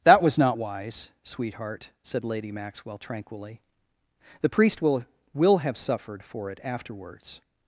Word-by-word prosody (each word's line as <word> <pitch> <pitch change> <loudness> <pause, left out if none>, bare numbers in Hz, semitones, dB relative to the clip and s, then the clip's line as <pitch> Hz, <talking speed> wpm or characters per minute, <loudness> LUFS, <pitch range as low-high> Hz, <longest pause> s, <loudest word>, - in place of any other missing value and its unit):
"That 200 - +11
was 155 -3 +5
not 130 -6 +5
wise, 105 -3 -7
sweetheart," 110 -2 -8
said 125 -2 -4
Lady 110 -2 -5
Maxwell 105 0 -10
tranquilly, 110 0 -11 0.8
"the 155 - +5
priest 215 -4 +4
will 140 -6 +2 0.3
will 185 +7 +7
have 135 -9 -3
suffered 105 -2 -4
for 105 -3 -9
it 95 - -12
afterwards." 115 -8 -9
115 Hz, 140 wpm, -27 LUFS, 105-130 Hz, 0.8 s, That